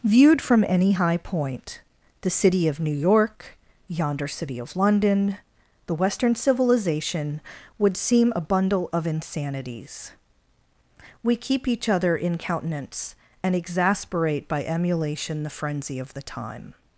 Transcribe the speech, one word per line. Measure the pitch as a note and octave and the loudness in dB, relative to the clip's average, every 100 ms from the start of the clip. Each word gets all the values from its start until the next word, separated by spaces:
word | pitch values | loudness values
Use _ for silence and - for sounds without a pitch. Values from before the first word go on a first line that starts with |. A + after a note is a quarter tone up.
Viewed | A3 A3+ C#4+ D#4 | 4 8 8 6
from | - A#3 - | 4 4 4
any | F3+ F#3+ | 4 4
high | F#3 E3+ E3+ | 2 2 0
point, | - E3+ C#3 B2+ - - _ _ _ _ | -2 -4 -4 -6 -12 -20 _ _ _ _
the | F#3+ | -4
city | - F#3+ F#3 E3 | 2 2 4 0
of | D3 | 0
New | D#3 | -4
York, | D3 E3 G#3+ A3 _ - - _ _ _ | 0 4 4 2 _ -20 -20 _ _ _
yonder | E3 D3 C#3+ C#3+ | -4 -2 -2 -6
city | - D3+ A#2+ | -6 -8 -8
of | A#2+ F3+ | -8 0
London, | G3+ G#3 G3+ G3 G3 G3 _ _ _ _ - | 2 4 2 2 0 -4 _ _ _ _ -6
the | |
western | D#3+ F#3+ - A#3 A#3 | 0 0 0 0 2
civilization, | C#4 B3+ B3 A#3+ F#3+ D#3 - E3+ D3 D3+ - - - - | 0 2 4 2 2 -2 -4 -4 -4 -6 -12 -20 -20 0
would | G3+ F#3 | 0 0
seem | - A#3+ A#3 A#3 | 2 4 4 0
a | |
bundle | D#3 F#3+ F#3+ G3 F3+ | 0 0 2 0 0
of | E3+ D#3+ | -2 -2
insanities. | D#3 - - C#3+ C#3 B2+ A#2 B2+ - - - _ _ _ _ _ _ _ _ - - | -4 -6 -8 -6 -6 -8 -12 -14 -18 -18 -20 _ _ _ _ _ _ _ _ -20 -4
We | A#3 | 0
keep | A#3+ - C4+ C4 | 0 0 -2 0
each | A#3 - | -2 0
other | F#3 F3+ | 2 2
in | E3 F3 E3+ | 0 -2 -4
countenance, | - E3+ E3 D3+ C3 - - - _ _ | -4 -4 -4 -6 -8 -12 -14 -18 _ _
and | F#3 F3+ | -2 -2
exasperate | F3 F3+ F3+ G3+ - F3 D#3+ D3 - | -2 0 2 0 -4 -2 0 -2 -2
by | D3+ | -4
emulation | - E3 F3 E3+ D3+ D3 - D3+ | -2 -2 0 0 -2 -4 -6 -6
the | D3+ | -6
frenzy | - D3 D3 - C3 | -6 -6 -6 -6 -8
of | C3 | -8
the | C#3 | -12
time. | - - A2+ A#2 - - _ | -12 -10 -10 -12 -16 -20 _